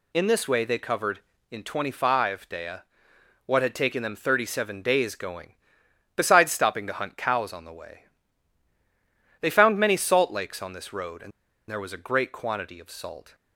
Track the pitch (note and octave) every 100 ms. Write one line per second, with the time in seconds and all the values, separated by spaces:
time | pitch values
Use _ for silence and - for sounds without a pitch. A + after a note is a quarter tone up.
0 | _ E3 G3 A3+ - A#2+ A2+ A#2 - A2+
1 | G#2 G2 _ _ _ A2+ G2 D3+ C#3+ -
2 | B2+ C3 A2 F#2+ - F2 E2+ F#2 _ _
3 | _ _ _ _ - C3 B2+ - C3+ B2+
4 | A2+ G#2 - C#3 A2+ - G#2+ G2 G2 C3+
5 | A2+ - F#2+ F2 D#2 _ _ _ _ _
6 | _ - E3 F#3 D#3+ - A#2 G#2+ G2+ -
7 | G2 - - B2 G2+ F2+ E2 E2 D#2+ -
8 | _ _ _ _ _ _ _ _ _ _
9 | _ _ _ _ E3 G#3 G#3+ G3+ G#3 F#3+
10 | - F3+ F3 G#2 F#2 - F#2+ F2+ - G2+
11 | F2 E2+ G#2 - _ _ - G#2+ F#2+ F#2+
12 | F#2 C3 B2+ - A#2 G#2 F2+ E2+ E2 -
13 | F2 D#2+ - _ _